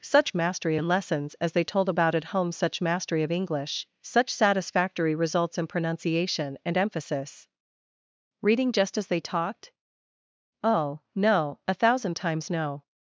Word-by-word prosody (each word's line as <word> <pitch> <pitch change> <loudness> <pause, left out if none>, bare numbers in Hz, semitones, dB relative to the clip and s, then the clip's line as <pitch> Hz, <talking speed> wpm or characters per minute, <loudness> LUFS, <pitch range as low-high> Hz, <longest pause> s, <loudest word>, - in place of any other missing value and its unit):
Such 290 -3 +4
mastery 170 -1 0
in 155 +1 -1
lessons 170 -5 0
as 170 -1 -1
they 175 - +3
told 195 +3 0
about 170 -3 +3
at 165 -1 0
home 180 -1 -1
such 170 +2 -2
mastery 170 -1 0
of 155 +2 -1
English, 160 -5 -3
such 240 +1 +2
satisfactory 185 -5 +2
results 170 +1 0
in 170 - 0
pronunciation 165 -3 -1
and 170 - -1
emphasis! 155 -8 -3 0.9
Reading 245 +5 +3
just 195 -2 +1
as 205 - -3
they 175 -2 +1
talked? 175 - -4 0.9
Oh, 155 -9 +1 0.2
no, 195 -8 +2
a 190 - +1
thousand 230 -3 +2
times 165 0 -3
no! 150 -4 -3
170 Hz, 150 wpm, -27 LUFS, 160-190 Hz, 0.9 s, Such